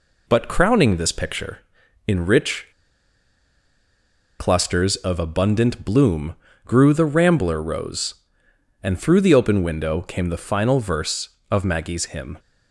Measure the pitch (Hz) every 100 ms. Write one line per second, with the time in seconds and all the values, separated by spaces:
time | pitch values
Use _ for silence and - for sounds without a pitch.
0 | _ _ _ 120 - - 185 240 127 85
1 | 82 - - - - - _ _ _ _
2 | - 92 85 127 - - - _ _ _
3 | _ _ _ _ _ _ _ _ _ _
4 | _ _ _ _ - 90 - 87 95 -
5 | 95 85 82 85 98 104 117 - - 113
6 | 131 80 73 - _ _ - 120 143 151
7 | 160 147 175 160 87 78 78 76 80 -
8 | - - _ _ _ _ _ _ 98 90
9 | - 185 196 135 110 104 85 78 80 80
10 | - - 87 82 - 101 113 135 98 80
11 | - - - _ _ 101 92 82 80 85
12 | - 82 65 - _ _ _